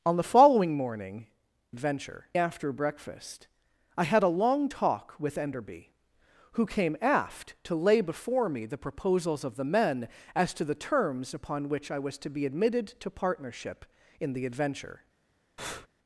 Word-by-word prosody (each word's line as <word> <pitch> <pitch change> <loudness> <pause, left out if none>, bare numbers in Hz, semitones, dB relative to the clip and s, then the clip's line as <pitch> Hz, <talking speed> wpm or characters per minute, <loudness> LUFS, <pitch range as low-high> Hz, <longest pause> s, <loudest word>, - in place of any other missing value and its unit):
On 170 0 +3
the 170 - +2
following 230 - +8
morning, 110 -5 -6 0.4
adventure 140 +3 -5
after 170 -4 -1
breakfast, 145 +2 -7 0.5
I 175 - +2
had 220 +5 +5
a 180 -4 +4
long 265 +8 +3
talk - - -1
with 145 -2 -5
Enderby, 125 - -8 0.6
who 230 - +2
came 175 -6 -1
aft 260 +4 0
to 175 - -3
lay 205 +7 +5
before 235 - -1
me 120 -7 -5
the 125 +6 -8
proposals 170 -1 -1
of 135 - -6
the 135 - -5
men 140 - +1 0.3
as 180 -2 +2
to 180 - -3
the 150 -1 -2
terms 145 - -1
upon 145 -2 -6
which 145 -1 -4
I 145 -3 -4
was 140 0 -6
to 160 - -9
be 145 -1 -4
admitted 225 - 0
to 200 - -7
partnership 175 -10 -6 0.3
in 155 -5 -4
the 130 0 -5
adventure. 140 +2 -5
150 Hz, 155 wpm, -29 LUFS, 140-190 Hz, 0.6 s, following